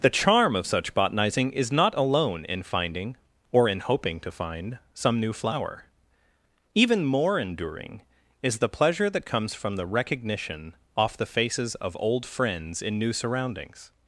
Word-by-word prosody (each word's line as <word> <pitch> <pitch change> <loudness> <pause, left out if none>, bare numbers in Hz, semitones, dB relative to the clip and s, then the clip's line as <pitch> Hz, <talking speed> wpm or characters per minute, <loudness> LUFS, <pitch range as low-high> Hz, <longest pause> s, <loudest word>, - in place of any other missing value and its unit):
The - - +8
charm - - +5
of - - -1
such - - -1
botanizing 105 +6 +2
is 135 -3 -1
not 175 +9 +5
alone 135 - +2
in 90 +1 -4
finding 90 +9 -3 0.3
or 120 -2 +6
in 95 -2 -1
hoping 80 - -1
to - - -8
find 90 +8 -8 0.2
some 115 0 +2
new 110 0 -1
flower: 110 - -4 0.9
even 225 -5 +5
more 140 +9 +2
enduring 90 - -7 0.4
is 125 -4 0
the - - +2
pleasure 170 +7 +3
that 185 -3 -3
comes 110 -2 -2
from 100 -2 -5
the 90 -2 -4
recognition 105 - -3 0.2
off 110 0 +2
the 115 - -2
faces 115 +1 -1
of 90 -2 -7
old 120 +3 0
friends 85 -12 -3
in 105 0 -3
new 115 +2 0
surroundings. 125 0 -4
115 Hz, 160 wpm, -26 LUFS, 95-130 Hz, 0.9 s, The